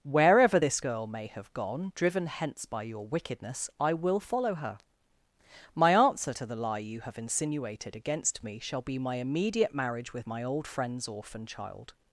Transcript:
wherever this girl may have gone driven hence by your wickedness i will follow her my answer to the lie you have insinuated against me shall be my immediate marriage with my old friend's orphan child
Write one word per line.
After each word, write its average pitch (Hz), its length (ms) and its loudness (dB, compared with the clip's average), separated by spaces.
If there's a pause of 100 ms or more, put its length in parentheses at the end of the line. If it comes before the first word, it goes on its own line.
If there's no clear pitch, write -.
wherever 180 560 8
this 147 240 4
girl 113 300 -4
may 110 200 -8
have - 260 -12
gone 131 420 -4
driven 175 300 0
hence - 400 -6
by 110 160 -6
your 107 260 -10
wickedness 127 600 -6 (100)
i 151 140 2
will 180 260 0
follow 240 360 -2
her 113 220 -8 (960)
my 165 200 6
answer 208 400 4
to 120 160 -6
the 117 80 -6
lie 110 240 -2
you 110 220 -8
have 120 180 -10
insinuated 117 760 -4
against - 460 -4
me 107 160 -8
shall 131 240 -6
be 131 160 -4
my 127 200 -2
immediate 180 560 0
marriage 120 380 -4
with 123 140 -10
my 113 160 -6
old 135 240 -4
friend's 123 420 -4
orphan 110 380 -10
child 101 480 -12 (180)